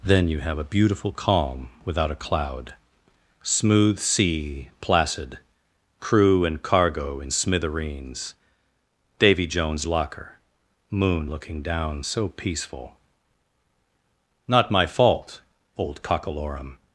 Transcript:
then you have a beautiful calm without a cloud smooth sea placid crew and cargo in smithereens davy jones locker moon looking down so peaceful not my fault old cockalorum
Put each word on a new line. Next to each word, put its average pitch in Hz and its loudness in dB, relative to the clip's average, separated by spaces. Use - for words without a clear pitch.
then 95 4
you 80 -2
have 78 -4
a 78 -6
beautiful 101 0
calm 67 0
without 80 -2
a 76 -4
cloud 71 -6
smooth 104 2
sea 76 -2
placid 78 0
crew 98 4
and 80 -2
cargo 76 0
in 69 -10
smithereens 76 -4
davy 95 6
jones 78 -2
locker 82 -4
moon 90 0
looking 76 -10
down 78 -4
so 104 -4
peaceful - -8
not 123 4
my 95 4
fault - 2
old 73 -6
cockalorum 73 -6